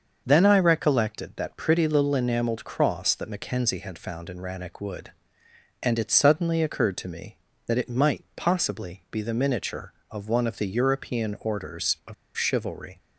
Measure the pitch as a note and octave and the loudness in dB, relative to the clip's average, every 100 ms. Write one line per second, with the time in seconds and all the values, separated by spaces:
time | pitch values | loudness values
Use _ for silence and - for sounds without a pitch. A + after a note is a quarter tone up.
0 | _ _ - D3+ G3+ G3+ F3 D#3+ D#3 C3+ | _ _ 4 6 8 6 4 4 4 4
1 | G#2+ - E2+ - E2+ - - E3 D#3+ D3+ | 2 -2 -10 -6 -6 -2 2 4 4 4
2 | C#3+ C#3 B2 A#2+ A#2+ A2+ - - C#3 F2 | 4 2 2 2 0 -2 -8 0 2 2
3 | F#2 - G2 G#2+ - B2+ A#2+ F2+ F#2+ F2 | -4 -4 -4 -8 -4 -2 -2 -4 -8 -10
4 | - E2 F2 F2+ F#2 F#2 F2+ - G2+ F2 | -8 -8 -8 -8 -6 -6 -8 -8 -8 -8
5 | - _ _ _ _ - _ _ A#2+ A2+ | -12 _ _ _ _ -20 _ _ 0 0
6 | A2 - C#3+ D#3 E3+ E3 D#3 - A2 F#2 | 0 4 6 4 2 0 -2 0 0 0
7 | F#2 E2+ F#2 _ _ _ - A#2 - A#2+ | -8 -10 -12 _ _ _ -2 -2 0 0
8 | D3 G#2+ _ - - F#3 - G2+ F#2 F2 | 2 0 _ -2 0 0 -2 -4 -8 -10
9 | _ G#2+ G#2+ A2+ C#3 A#2+ - D2+ F2+ _ | _ -6 -2 0 0 0 -4 -8 -12 _
10 | _ G#2+ G#2 A#2 A#2+ - G2+ G#2+ C3 C3+ | _ -10 0 0 0 -2 -2 0 0 0
11 | - A#2+ A2 G#2 A2 G#2 D#2+ E2 - - | -4 -4 -2 -4 -4 -4 -6 -6 -4 -4
12 | - G#2 _ - - A#2+ G2+ D#2+ E2+ - | -8 -16 _ -6 -2 -2 -2 -8 -12 -16
13 | _ | _